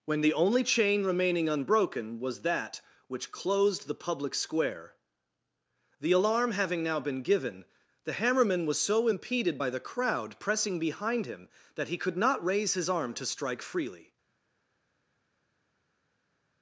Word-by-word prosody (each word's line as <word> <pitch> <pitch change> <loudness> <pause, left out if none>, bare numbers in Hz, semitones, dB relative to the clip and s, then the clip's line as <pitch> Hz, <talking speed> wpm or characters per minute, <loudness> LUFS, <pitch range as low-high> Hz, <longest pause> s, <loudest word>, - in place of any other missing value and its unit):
When 155 0 0
the 155 0 +5
only 200 +12 +3
chain 220 -5 +4
remaining 180 -3 +2
unbroken 145 - 0
was 130 -1 -5
that 170 +1 -2 0.3
which - - -7
closed 200 - +1
the 150 - -4
public 145 -4 -5
square, 160 0 -2 1.0
the - - 0
alarm 220 +6 +4
having 185 -4 0
now 160 -1 0
been 135 -2 -4
given, 115 - 0 0.4
the - - -4
hammerman 230 -6 +3
was 150 -1 0
so 220 +8 +3
impeded 220 -3 0
by 140 -3 -2
the 130 +1 -4
crowd 250 - -3
pressing 210 -3 0
behind 210 +8 -2
him 90 - -11 0.3
that - - -3
he 175 - -3
could 185 -1 -3
not 255 +5 +2
raise 195 +2 +2
his 180 -1 -1
arm 165 -10 -1
to - - -7
strike - - -3
freely. - - -6
180 Hz, 145 wpm, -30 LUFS, 155-210 Hz, 1.0 s, the